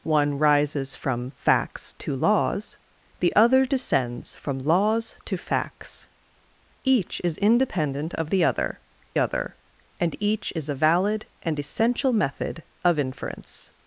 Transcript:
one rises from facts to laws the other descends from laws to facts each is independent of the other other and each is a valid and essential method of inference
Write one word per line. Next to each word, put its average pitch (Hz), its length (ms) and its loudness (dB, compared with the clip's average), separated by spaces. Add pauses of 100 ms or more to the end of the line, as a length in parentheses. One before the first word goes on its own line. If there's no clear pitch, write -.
one 147 340 2
rises 147 580 2
from 127 360 -4
facts - 680 -2
to 143 160 -4
laws 156 640 0 (420)
the 180 160 2
other 247 300 4
descends 127 680 -2
from 135 220 -4
laws 202 680 0
to 185 120 -4
facts - 720 -6 (760)
each - 400 0
is 165 140 0
independent 170 800 0
of 156 160 -4
the 185 120 2
other 90 380 -2 (360)
other 87 400 -2 (400)
and 170 220 0
each 208 340 -2
is 151 140 -4
a 143 60 -2
valid 180 520 0 (160)
and 156 160 -2
essential 240 540 0
method 143 500 -2 (220)
of 170 140 4
inference - 760 -6 (140)